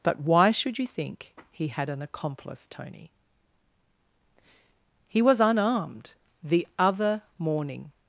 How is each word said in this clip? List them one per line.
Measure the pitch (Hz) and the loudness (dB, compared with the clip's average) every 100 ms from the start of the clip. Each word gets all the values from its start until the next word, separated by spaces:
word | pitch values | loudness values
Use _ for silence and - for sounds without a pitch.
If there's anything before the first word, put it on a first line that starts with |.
"But | 170 - | 0 -2
why | 147 165 196 | 2 6 6
should | 220 269 233 | 2 -4 -6
you | 254 | -8
think | - 147 - - - _ | -6 -10 -12 -20 -20 _
he | - 156 | -6 -6
had | 120 143 | -4 -6
an | 139 | -6
accomplice, | 147 - 151 139 - - | -12 -8 -8 -8 -14 -16
Tony?" | - - - - 160 _ _ _ _ _ _ _ _ _ _ _ _ _ _ _ _ _ _ _ _ | -16 -16 -16 -16 -20 _ _ _ _ _ _ _ _ _ _ _ _ _ _ _ _ _ _ _ _
"He | 220 | 2
was | 240 240 | 4 6
unarmed | 220 226 208 247 156 107 - _ _ _ | 4 4 2 0 -4 -12 -18 _ _ _
the | 147 170 - - | 0 0 0 0
other | 185 190 208 214 _ _ | 2 2 -2 -2 _ _
morning. | 160 151 143 127 143 _ | -2 -2 -4 -10 -14 _